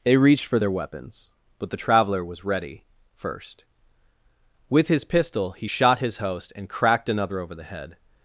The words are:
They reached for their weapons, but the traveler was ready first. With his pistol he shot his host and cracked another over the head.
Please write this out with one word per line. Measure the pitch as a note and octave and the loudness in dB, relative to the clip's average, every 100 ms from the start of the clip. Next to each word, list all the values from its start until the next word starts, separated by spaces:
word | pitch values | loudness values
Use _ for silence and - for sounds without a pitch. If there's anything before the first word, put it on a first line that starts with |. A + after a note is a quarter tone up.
They | B2 C3 | 4 6
reached | C#3 C#3+ | 6 4
for | - A#2 | 2 0
their | G#2 | 0
weapons, | F#2 D2+ D2 B1+ - - _ _ _ | -2 -6 -10 -14 -18 -20 _ _ _
but | G2+ | -10
the | |
traveler | G#2+ - A2+ G2+ G2 | -6 4 4 4 -2
was | F2 F2 | -4 -8
ready | F#2+ F#2+ D#2+ - _ _ _ | -4 -4 -4 -16 _ _ _
first. | _ F2 - - - _ _ _ _ _ _ _ _ _ _ _ | _ -10 -10 -14 -20 _ _ _ _ _ _ _ _ _ _ _
With | C#3+ E3 | 2 4
his | D#3 | 0
pistol | - E3+ D#3+ A2 F#2 | 2 0 0 -4 -4
he | - | -6
shot | A2+ - B2 B2 | -8 2 2 2
his | B2 - | -2 -4
host | G2+ F2+ - | -6 -6 -10
and | - F#2+ | -14 -12
cracked | - A2+ A2+ - | 0 2 2 0
another | G#2+ F#2+ F#2+ | -2 -2 -4
over | F2 | -8
the | E2 | -12
head. | D#2+ F2+ D2 F2 _ _ | -12 -12 -14 -18 _ _